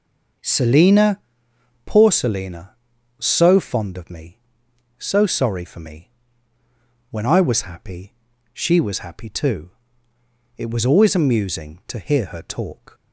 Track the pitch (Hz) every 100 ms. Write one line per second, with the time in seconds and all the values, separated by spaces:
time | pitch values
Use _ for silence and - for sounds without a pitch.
0 | _ _ _ _ - - 123 139 185 202
1 | 214 196 _ _ _ _ _ _ - 208
2 | 220 - 127 98 95 85 92 _ _ _
3 | _ _ - - 170 190 - 117 104 90
4 | 85 82 80 _ _ _ _ _ _ _
5 | - 196 208 - 123 95 87 85 80 78
6 | _ _ _ _ _ _ _ _ _ _
7 | _ 107 113 175 165 117 90 85 - 90
8 | 95 _ _ _ _ - - 175 110 95
9 | 90 - 113 - 143 92 85 _ _ _
10 | _ _ _ _ _ - 117 113 117 165
11 | 220 180 143 113 98 85 76 78 - 113
12 | - 147 98 87 - - 95 - - _
13 | _